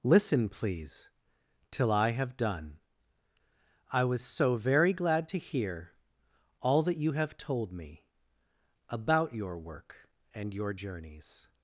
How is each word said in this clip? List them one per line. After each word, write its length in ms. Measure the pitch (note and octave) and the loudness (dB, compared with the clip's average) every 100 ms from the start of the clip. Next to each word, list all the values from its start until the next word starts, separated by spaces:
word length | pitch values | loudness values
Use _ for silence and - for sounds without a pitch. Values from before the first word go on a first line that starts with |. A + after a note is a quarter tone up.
Listen, 460 | B2 F#3+ - C3 G#2+ | 8 6 6 2 2
please, 640 | - G#2+ E2+ D#2 - - _ _ _ _ _ _ | -2 -4 -4 -8 -14 -18 _ _ _ _ _ _
till 220 | - A#2+ | 0 2
I 200 | G#2 A2+ | 4 4
have 240 | A#2 B2+ | 2 -4
done. 420 | B2+ A2+ E2+ D#2 D2 _ _ _ _ _ _ _ _ _ _ _ | 0 0 0 -6 -14 _ _ _ _ _ _ _ _ _ _ _
I 120 | C3 | 0
was 200 | B2+ B2 | 2 0
so 320 | - - C3+ | -2 2 4
very 380 | A#2+ A#2 C#3 F3 | 4 4 6 4
glad 360 | F#3 F3 D#3+ E3 | 2 2 2 0
to 120 | F#3 | -8
hear 520 | - C#3 G2+ E2+ E2+ _ _ _ _ _ _ _ | -4 -2 -2 -4 -10 _ _ _ _ _ _ _
all 220 | B2+ D3 | 2 2
that 140 | D#3+ D#3 | 2 0
you 160 | D3+ | 0
have 220 | D3 D3+ | 0 -4
told 380 | - - B2+ G#2 | -6 -4 -4 -2
me 320 | F2+ D2+ D#2+ _ _ _ _ _ _ _ _ _ | -6 -10 -16 _ _ _ _ _ _ _ _ _
about 420 | A#2 A2 D#3+ D#3+ | -6 0 2 0
your 240 | A2+ F#2+ E2+ | -4 -6 -6
work 500 | D#2+ D#2 - - _ _ _ | -8 -12 -16 -20 _ _ _
and 180 | G#2+ G#2 | -8 -6
your 220 | G2 G#2 | -4 -6
journeys. 720 | G2 G2 F2+ D#2+ D#2 - - - _ | -6 -8 -10 -12 -14 -16 -16 -20 _